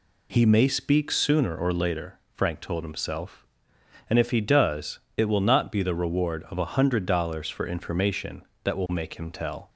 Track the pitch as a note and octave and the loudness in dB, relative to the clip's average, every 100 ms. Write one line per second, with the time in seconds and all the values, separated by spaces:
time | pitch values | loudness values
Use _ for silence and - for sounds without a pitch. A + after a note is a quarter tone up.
0 | _ _ _ A#2+ A2+ A2 C3+ - - D3 | _ _ _ 4 6 6 4 0 2 0
1 | D3 - - D#3 G#2 E2 F2+ F2 F2 D#2 | 2 -2 2 2 2 0 0 2 0 -2
2 | E2 - _ - F#2+ D#2 - E2+ D#2 D#2 | -8 -16 _ -2 -2 -2 -4 -4 -4 -8
3 | - D#2+ F2+ - _ _ _ _ _ - | -6 -6 -8 -14 _ _ _ _ _ -20
4 | _ A#2+ F#3+ A#2 G#2 C#3+ F#2 D2+ - - | _ 2 2 0 2 4 4 -2 -8 -14
5 | _ - A2 G#2 G2+ C3+ G2+ G#2 F#2 F2 | _ -2 0 2 4 2 0 -2 -2 0
6 | F2 F2 F2 D#2+ - F2 E2 - C3+ A#2+ | 0 0 -2 -4 -6 -4 -2 2 2 2
7 | F2+ F2 E2+ D#2+ - - F2 F2 - F2 | 0 0 0 -4 -8 -6 -6 -4 -2 0
8 | G2+ F#2+ E2 D#2+ _ _ - E2+ F2+ F2 | 0 -2 -8 -12 _ _ -4 -4 -2 -2
9 | D#2+ - E2 - D#2 D2+ - | -4 -8 -10 -6 -8 -8 -12